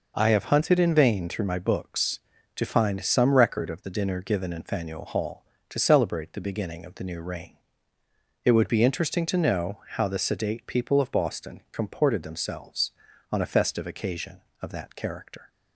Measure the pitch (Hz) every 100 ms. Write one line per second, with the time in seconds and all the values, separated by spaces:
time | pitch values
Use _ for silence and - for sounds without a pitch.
0 | _ - 110 107 - 147 - 180 170 151
1 | 131 101 87 - 101 90 104 98 - -
2 | - - _ _ _ - 113 120 107 95
3 | - - 127 135 117 - 82 85 98 98
4 | 98 92 92 101 90 82 - 92 82 80
5 | 78 95 80 82 _ _ _ - - 147
6 | 107 85 80 - 95 98 90 85 87 95
7 | 92 85 85 87 87 _ _ _ _ _
8 | _ _ _ _ 123 113 110 110 123 -
9 | 165 - 165 180 156 92 87 101 - -
10 | 101 95 - 104 104 113 - 127 - 143
11 | 135 98 82 - - 95 _ - 107 -
12 | 143 107 78 82 - 78 - - - _
13 | _ _ _ 104 - 113 92 - 87 -
14 | 101 85 - 92 _ _ 90 82 - -
15 | 95 85 - - - _ _